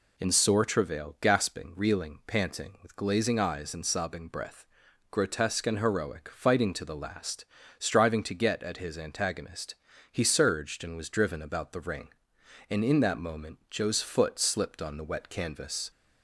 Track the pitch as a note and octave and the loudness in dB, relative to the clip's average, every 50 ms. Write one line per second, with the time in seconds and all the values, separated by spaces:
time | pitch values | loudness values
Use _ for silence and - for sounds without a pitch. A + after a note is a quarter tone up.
0 | _ _ _ _ F#2 F#2 F2+ - - - G2+ G#2 A2 - - A#2+ G2+ E2 D#2+ D2 | _ _ _ _ -2 2 4 4 6 6 6 6 4 4 2 2 2 2 -2 -6
1 | D2 D2 - _ - G#2+ G2+ G2 - - _ - - - E2+ F2+ G2+ G#2+ G#2+ F#2 | -6 -10 -10 _ 4 4 6 6 4 -2 _ -10 -14 -12 -6 0 2 2 2 2
2 | E2 D#2 D2+ - _ - - G#2+ F#2+ E2 - - C#2 - - - - - - - | 0 -6 -10 -16 _ -2 0 0 0 0 -4 -10 -12 -12 -14 -20 -20 -20 -8 -4
3 | G2+ G2+ G2+ A2 A2 A#2+ A#2+ A2 G2+ F2 D#2 C#2+ D2+ - - E2 D#2 - - F#2 | 0 2 2 2 2 2 2 2 2 0 0 -4 -8 -8 -8 -6 -4 -2 -2 -2
4 | E2+ D#2 - E2+ E2 D#2+ - D2 - - - - - _ _ _ _ - _ _ | -2 -4 -6 -10 -12 -8 -8 -8 -8 -8 -10 -20 -20 _ _ _ _ -20 _ _
5 | _ _ - G#2 G2 - - - A2+ G#2+ - - - A#2 A2 G2+ A2 A2+ G2+ F2 | _ _ 0 0 0 0 2 0 0 0 0 -2 -2 0 0 2 2 2 2 2
6 | D2+ C#2 - - _ - - - - B2+ B2+ B2 A#2 G2 F2 - - - D#2+ D2 | -2 -4 -8 -12 _ -18 -18 2 4 4 6 6 4 2 0 -4 -8 -8 -8 -8
7 | C#2+ - - - - - - - - _ - - - - - _ - - - A2+ | -8 -10 -10 -10 -10 -10 -10 -10 -14 _ -20 -20 -20 -20 -14 _ -6 4 6 6
8 | A2 A#2 A2 A2 G2+ - G2+ F2 - A2 F#2 - - F2+ F2 - F2+ E2+ D#2 E2 | 6 6 4 0 -2 -4 -4 0 0 0 0 -2 -6 -10 -8 -8 -8 -8 -8 -8
9 | D#2+ D#2 - - G2+ F#2 F2 - D2 - - - - - - _ _ _ - - | -10 -10 -4 -2 -2 -2 -2 -6 -12 -14 -12 -12 -12 -12 -14 _ _ _ -20 -20
10 | - _ _ - A#2+ - - - D3+ A#2+ E2 D2+ D2 - - - - E2+ E2 E2 | -20 _ _ 2 2 4 6 6 6 4 4 0 -4 -8 -10 -8 -8 -8 -8 -8
11 | D#2+ - - G#2+ G#2+ F#2+ F2 D#2 D#2 D2+ F2 E2 D2+ - - F2+ D2 - D#2 C#2 | -10 -4 2 2 2 2 2 -6 -6 -4 -4 -4 -4 -6 -10 -8 -6 -6 -6 -6
12 | - - _ _ _ _ _ _ _ - - - - _ G#2 G#2 A2 B2 D3 D3+ | -8 -16 _ _ _ _ _ _ _ -20 -20 -20 -8 _ -2 0 2 4 4 4
13 | B2 G2 E2 A#1+ E2+ E2 D#2+ D#2+ D#2 D#2 - _ _ _ - - G#2+ G#2+ A2 - | 4 4 2 -2 -6 -8 -8 -8 -10 -12 -14 _ _ _ -4 -2 0 0 0 0
14 | - - - - G#2 - - - - - - A2 F#2 - - - E2 D2+ D2 D2+ | -4 0 4 4 4 4 2 0 -2 0 2 0 -2 -2 -4 -10 -10 -8 -8 -8
15 | D#2 D#2 E2+ D2+ - - - - F2 D#2+ D2 C2+ C2+ - - - - - _ _ | -6 -6 -6 -8 -8 -8 -6 -6 -4 -4 -6 -8 -10 -8 -6 -6 -6 -8 _ _
16 | _ _ _ _ | _ _ _ _